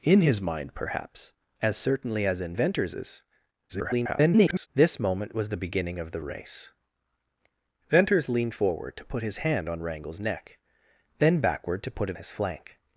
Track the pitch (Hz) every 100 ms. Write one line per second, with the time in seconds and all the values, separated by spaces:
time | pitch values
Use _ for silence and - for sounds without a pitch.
0 | 147 202 160 107 90 80 71 - - -
1 | - - - _ _ _ 110 104 - 135
2 | 123 107 98 92 87 92 156 190 90 50
3 | 50 - _ _ _ _ _ 92 - 120
4 | 120 - - 208 180 185 - 131 165 -
5 | 101 92 104 110 104 98 90 95 87 87
6 | 82 85 73 - - - - _ _ _
7 | _ _ _ _ _ _ _ _ _ 160
8 | 196 196 139 120 117 - 98 80 - -
9 | - 123 110 - 160 127 82 82 82 78
10 | 76 90 107 85 - - _ _ _ _
11 | _ _ 151 175 104 73 - 95 - -
12 | 98 85 - - 98 76 - - _